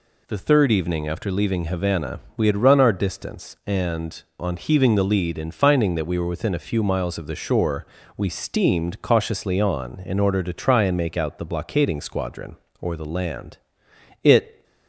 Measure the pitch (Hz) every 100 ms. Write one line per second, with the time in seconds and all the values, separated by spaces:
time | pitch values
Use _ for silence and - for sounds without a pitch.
0 | _ _ _ 104 - 151 139 101 87 80
1 | 76 80 104 92 104 92 82 87 98 92
2 | 69 - - - 107 101 123 143 127 92
3 | 95 - 92 85 - - - 98 90 82
4 | 82 - _ - 87 87 - 151 131 104
5 | 95 104 87 80 80 - 143 143 101 82
6 | 78 90 87 87 107 85 - 113 101 95
7 | 90 85 76 76 - 120 82 71 - -
8 | - - 98 - - 214 180 87 85 -
9 | - 117 - 87 - 95 104 73 62 92
10 | 92 98 101 95 87 85 - 123 98 90
11 | 85 87 76 - 82 82 - 143 131 76
12 | - 78 60 - 50 - _ _ 90 82
13 | 78 90 90 62 - - _ _ _ _
14 | _ _ 147 123 - _ _ _